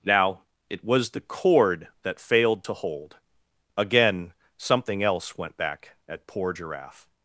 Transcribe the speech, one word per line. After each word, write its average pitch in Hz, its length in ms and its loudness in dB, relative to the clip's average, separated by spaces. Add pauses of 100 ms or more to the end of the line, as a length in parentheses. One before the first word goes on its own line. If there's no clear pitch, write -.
Now 98 380 2 (280)
it 95 140 -10
was 120 260 0
the - 120 -10
cord 104 680 2 (160)
that 92 160 -6
failed 113 460 2
to 110 100 -8
hold; 76 440 -8 (600)
again 104 560 2 (240)
something 110 460 -2
else 95 340 -2
went 82 200 -10
back 76 400 -8 (100)
at 82 200 -12
poor 92 260 -4
Giraffe. 78 580 -12 (160)